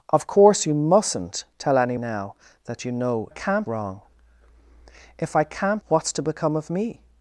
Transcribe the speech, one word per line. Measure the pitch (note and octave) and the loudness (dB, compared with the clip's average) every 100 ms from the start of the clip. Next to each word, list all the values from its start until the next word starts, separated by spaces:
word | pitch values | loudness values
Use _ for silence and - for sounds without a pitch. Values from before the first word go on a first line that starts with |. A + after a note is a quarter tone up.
| - | 0
Of | D3+ - | -2 2
course, | G3+ G3+ G3 | 6 8 6
you | D#3+ | 0
mustn't | D3 D3+ G3 - - F2 - - _ | 0 4 4 4 -6 -6 -10 -14 _
tell | D3+ C3+ | 0 2
any | B2 B2 | 2 -2
now | A#2+ G#2+ G2 - - _ - | -4 -6 -8 -14 -20 _ -12
that | A#2 | -8
you | B2+ | -6
know | B2 B2 A#2 G#2 | -4 -2 -2 -6
can't | - - G3+ G3+ | -8 -2 -2 -2
wrong." | A2 G#2 G2 _ _ _ _ _ - _ - - - - - | -6 -6 -10 _ _ _ _ _ -20 _ -20 -20 -20 -20 -10
"If | D#3+ D#3+ | -2 0
I | |
can't | D#3 - G3 G#3+ _ | 0 -2 -4 -4 _
what's | D#3+ - | 0 0
to | - | -4
become | D3 - D#3+ | -4 -2 -2
of | D3+ - | -2 -4
me?" | E3+ A3+ - _ _ | -4 -4 -8 _ _